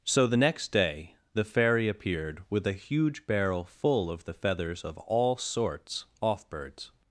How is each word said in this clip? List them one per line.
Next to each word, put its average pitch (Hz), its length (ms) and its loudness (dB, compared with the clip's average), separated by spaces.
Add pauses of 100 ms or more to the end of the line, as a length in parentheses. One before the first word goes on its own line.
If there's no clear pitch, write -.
So 131 240 4
the 120 100 4
next 143 360 2
day 80 460 0 (160)
the 107 120 0
Fairy 117 440 2
appeared 82 600 -4
with 101 180 -2
a 98 60 0
huge 147 540 -2
barrel 95 380 0
full 120 460 0
of 85 140 -8
the 85 80 -8
feathers 87 520 -2
of 80 140 -8
all 123 380 0
sorts - 680 -4 (180)
off 110 260 -2
birds. 69 420 -12 (200)